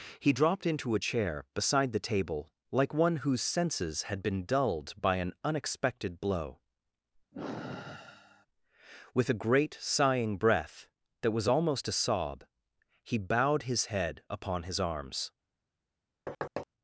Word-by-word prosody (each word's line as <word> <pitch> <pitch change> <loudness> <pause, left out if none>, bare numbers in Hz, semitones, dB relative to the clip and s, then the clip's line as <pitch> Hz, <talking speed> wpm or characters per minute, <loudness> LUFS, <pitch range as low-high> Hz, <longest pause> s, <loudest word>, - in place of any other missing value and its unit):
He 145 -3 +5
dropped 165 +8 +3
into 145 -9 0
a - - +2
chair 95 - -1
beside 135 -2 +3
the 105 - 0
table 95 -10 -2 0.2
like 135 +4 +2
one 165 +2 +4
whose 135 -4 0
senses 125 - 0
had 100 -1 -5
been 95 -2 -2
dulled 125 - 0
by 95 -3 +2
an 90 -1 -3
unexpected 125 - -2
blow. 85 -9 -3 2.5
With 125 +1 +2
a 120 -6 +1
great 135 +7 +3
sighing 125 -7 +3
breath 105 -7 +2 0.3
that 115 - +2
was 110 0 -1
almost 145 0 +3
a - - -2
sob, - - 0 0.6
he 120 - -1
bowed 120 +8 +2
his 125 -4 +1
head - - -3
upon 90 -2 -4
his 95 +2 -2
arms. 75 -7 -3
115 Hz, 130 wpm, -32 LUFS, 95-140 Hz, 2.5 s, He